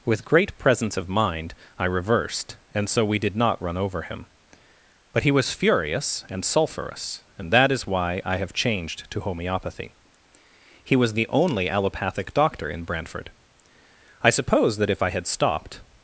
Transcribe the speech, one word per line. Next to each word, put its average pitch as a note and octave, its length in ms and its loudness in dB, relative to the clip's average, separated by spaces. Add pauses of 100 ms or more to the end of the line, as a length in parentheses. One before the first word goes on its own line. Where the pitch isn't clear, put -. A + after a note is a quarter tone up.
With A2+ 220 0
great - 320 2
presence A#2 400 2
of E2+ 100 -6
mind E2+ 460 0 (240)
I F2+ 80 -2
reversed, F#2 720 -2 (160)
and G#2 160 -2
so A2+ 160 2
we G#2 140 0
did G2 160 -2
not A2+ 260 2
run F2 160 -2
over F2+ 260 -2
him. - 220 -12 (880)
But A#2 100 2
he C#3+ 80 4
was C#3 220 2
furious A#2+ 800 -2
and F#2+ 160 -6
sulphurous, - 760 -2 (140)
and E2+ 140 -4
that C3 200 6
is B2+ 160 -2
why F2+ 360 0
I F#2 140 -2
have F#2 160 -4
changed F#2 560 -4
to G#2 100 -6
homeopathy. F2+ 760 -6 (880)
He - 140 2
was A#2 180 4
the A2 140 0
only A2 400 2
allopathic G2 640 -2
doctor C#3+ 380 0
in E2+ 140 -8
Brantford. E2 480 -8 (880)
I A#2 80 8
suppose C3 480 2
that G#2 120 2
if G2 120 0
I F#2 80 2
had F2 180 -4
stopped - 540 -4 (220)